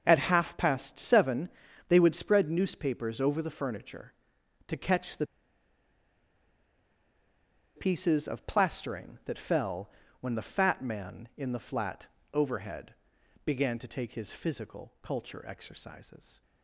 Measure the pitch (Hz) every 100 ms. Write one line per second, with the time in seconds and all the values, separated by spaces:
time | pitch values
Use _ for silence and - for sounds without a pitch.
0 | - 156 - 180 170 - 165 131 - -
1 | - 220 131 123 170 - - - _ 175
2 | 170 156 - 208 156 165 196 - 139 123
3 | 113 113 135 147 156 - 135 107 - -
4 | 117 _ _ _ _ _ - 160 - 185
5 | - - 151 _ _ _ _ _ _ _
6 | _ _ _ _ _ _ _ _ _ _
7 | _ _ _ _ _ _ _ _ 190 175
8 | 180 151 151 - - 214 190 - - 92
9 | - 113 - 120 - 160 104 90 101 -
10 | _ _ 127 113 - - 190 - 127 107
11 | 95 95 - - 131 123 - 127 101 -
12 | - _ _ 147 139 110 98 78 - _
13 | _ _ _ _ - 131 135 117 117 -
14 | 120 - 104 - 170 143 107 - - _
15 | - 131 - - 113 - - - - 78
16 | - - - - _ _